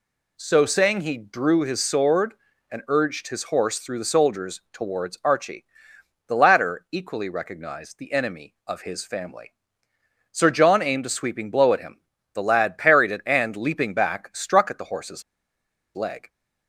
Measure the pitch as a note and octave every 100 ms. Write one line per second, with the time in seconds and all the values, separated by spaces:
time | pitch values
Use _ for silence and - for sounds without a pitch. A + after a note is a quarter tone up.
0 | _ _ _ _ - D#3 D3 - F#3+ G#3+
1 | D#3 C3 G#2 A#2+ C#3+ E3 C3+ A#2+ - C#3+
2 | C#3 E3 A3 _ _ _ _ A#2 - D3
3 | D3+ - - B2 - C#3+ A2 - - B2
4 | G#2+ D#3+ D3 G2 F#2 - _ - G#2+ F#2
5 | F2+ - D3 C3+ - - _ _ - -
6 | _ _ _ A#2 D3+ F#3 F#2 F2 _ F#3
7 | F#3 A#2 G2 F2 D#2+ F2 D#2+ D2 D#2+ -
8 | C3 C#3 B2 E2 D2 _ - F2+ - F#2
9 | - G2+ F2+ A#1 A1+ _ _ _ _ _
10 | _ _ _ - E3 D3+ D#3+ G#3 D3+ C3+
11 | B2+ - B2+ A#2 G#2+ C3 C3+ G2+ E2 -
12 | _ _ _ - G2+ A#2 G#2+ F2+ D#3 D3+
13 | A2 G#2 - C#3 A2+ G#2 B2+ D#3+ A#2 F#2+
14 | F#2 F#2 - - - F#3+ G3 - G2 F2+
15 | - D#2+ - _ _ _ _ _ _ F#2+
16 | G#2 - - _ _ _